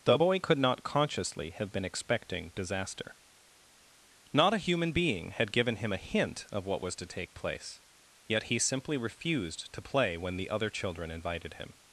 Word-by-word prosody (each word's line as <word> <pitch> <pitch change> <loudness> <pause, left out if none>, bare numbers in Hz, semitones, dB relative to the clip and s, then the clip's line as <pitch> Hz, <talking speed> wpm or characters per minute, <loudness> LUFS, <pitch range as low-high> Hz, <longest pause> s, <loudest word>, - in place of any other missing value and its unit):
The - - +8
boy 185 +4 +5
could 165 -4 +4
not 125 -1 +3
consciously 115 - 0
have 105 +1 -6
been 95 - -2
expecting 90 -1 -2
disaster. 95 0 -5 1.2
Not 195 - +8
a 220 -6 +1
human 170 -2 +2
being 170 -2 +2
had 115 -3 0
given 120 0 +3
him 110 +1 -3
a 95 -1 -3
hint - - 0
of 100 -2 -3
what 95 - -2
was 90 -1 -4
to - - -8
take - - -8
place. - - -6 0.4
Yet 110 0 +1
he 120 - +2
simply 135 +4 +2
refused 115 - -3
to - - -9
play 85 - +2
when 90 +1 -5
the 95 - -4
other 110 0 0
children 85 -5 -5
invited 85 0 -6
him. - - -12
105 Hz, 180 wpm, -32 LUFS, 90-145 Hz, 1.2 s, The